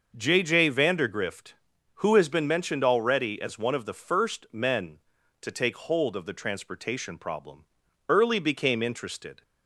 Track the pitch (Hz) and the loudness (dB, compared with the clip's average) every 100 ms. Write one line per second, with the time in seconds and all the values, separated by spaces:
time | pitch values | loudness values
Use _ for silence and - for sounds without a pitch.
0 | _ 120 117 185 165 170 160 127 151 180 | _ -6 2 2 4 4 4 4 2 2
1 | 120 101 87 - - _ _ _ _ - | 0 0 -4 -4 -20 _ _ _ _ -2
2 | 202 214 156 170 147 165 175 147 127 120 | 4 6 6 0 0 -2 -2 0 2 4
3 | 113 135 117 104 98 - 113 139 104 - | 2 0 0 -6 -8 -4 -2 -2 -6 -12
4 | - 180 220 - - 110 123 120 85 78 | -4 -2 -2 -6 -12 -4 0 0 -4 -14
5 | _ _ _ _ - - 123 - - 165 | _ _ _ _ -12 -2 -2 -2 -4 -2
6 | 135 98 87 90 113 98 - 90 - 127 | 0 -4 -8 -8 -6 -6 -8 -10 -6 -6
7 | - 85 90 76 73 71 _ _ _ _ | -8 -10 -8 -10 -12 -20 _ _ _ _
8 | - 175 233 220 156 139 135 117 117 117 | 2 4 4 2 -2 0 0 2 -2 -4
9 | 92 - 76 67 _ _ | -10 -10 -14 -18 _ _